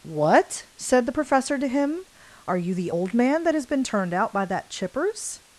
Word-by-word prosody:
"What!" 160 - +3
said 250 -2 +3
the 285 - -2
Professor 280 -1 +1
to 280 +1 -1
him, 285 +7 -1 0.4
"are 180 - +1
you 180 +1 -2
the 180 -1 -4
old 180 +6 -3
man 275 +8 +3
that 330 -2 +3
has 305 -4 -1
been 265 0 -1
turned 195 -7 -2
out 210 +5 0
by 200 0 0
that 185 -1 -5
chippers?" 330 - -4
255 Hz, 205 wpm, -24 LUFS, 185-290 Hz, 0.4 s, What